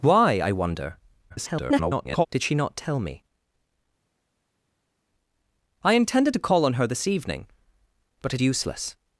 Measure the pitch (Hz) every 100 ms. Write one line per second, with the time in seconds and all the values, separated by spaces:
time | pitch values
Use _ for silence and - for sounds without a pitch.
0 | 139 202 220 101 87 92 87 78 69 -
1 | _ _ _ - - 156 127 277 - 135
2 | - - 170 131 - 147 143 - - 143
3 | 90 - _ _ _ _ _ _ _ _
4 | _ _ _ _ _ _ _ _ _ _
5 | _ _ _ _ _ _ _ _ 185 233
6 | 226 254 285 180 - 180 143 123 120 123
7 | 196 190 123 67 - _ _ _ _ _
8 | _ _ 127 127 131 131 - - - -
9 | _